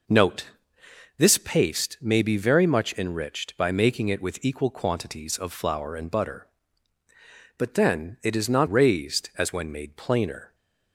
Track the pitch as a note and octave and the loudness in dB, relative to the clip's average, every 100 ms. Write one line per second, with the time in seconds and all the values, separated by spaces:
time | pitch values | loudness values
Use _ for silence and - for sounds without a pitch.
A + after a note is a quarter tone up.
0 | _ A2 F#2 - - _ _ _ - - | _ 6 6 2 -16 _ _ _ -20 -20
1 | - - D3 - - E3+ F2 - - - | -20 2 4 4 0 0 0 -2 -8 -6
2 | A2+ A2 G#2+ G#2+ G#2+ D3+ F#3 B2 - - | 0 2 2 0 2 4 4 2 -2 -4
3 | F#2 E2 D2 - - - F2+ F#2 A2 C3+ | -4 -4 -6 -8 -14 -4 0 4 2 2
4 | G#2+ G2 F#2 - C3 - C3 - G2 E2+ | -4 -2 -6 -4 -6 -2 -4 -2 -4 -4
5 | - D#2+ D#2 - F2+ - E2+ D#2 D2 D#2+ | -6 -12 -8 -8 -8 -4 -4 -4 -6 -8
6 | E2 G#2+ F#2 - - _ _ _ _ _ | -4 -4 -4 -8 -18 _ _ _ _ _
7 | _ _ - - - _ B2 - G3+ E2 | _ _ -20 -20 -20 _ -4 2 2 2
8 | E2 - A2 A2 G#2+ C3 D3 G#2+ C#3 F2+ | -6 -6 -2 -2 0 2 4 6 4 4
9 | C#2+ - - - F2+ F2+ D#2+ D2 D2 - | -2 -8 -8 -4 -4 -4 -6 -8 -12 -12
10 | - B2 F#2+ C2 - _ _ _ _ | -2 0 0 -6 -16 _ _ _ _